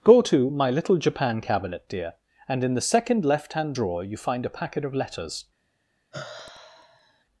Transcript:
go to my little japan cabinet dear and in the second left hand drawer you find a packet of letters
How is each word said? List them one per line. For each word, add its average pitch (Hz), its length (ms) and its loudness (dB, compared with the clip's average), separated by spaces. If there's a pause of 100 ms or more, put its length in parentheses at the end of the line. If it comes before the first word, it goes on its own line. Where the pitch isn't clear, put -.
go 240 180 10
to 139 280 2
my 139 200 0
little 170 260 2
japan 123 460 -2
cabinet 95 480 -4
dear 85 240 -6 (340)
and 127 160 -2
in 127 100 0
the 120 80 0
second 226 440 0
left 147 280 0
hand 156 220 -4
drawer 92 300 -2
you 101 120 -8
find 123 300 -4
a - 40 -4
packet 151 360 -8
of 135 80 -8
letters 98 520 -8 (2000)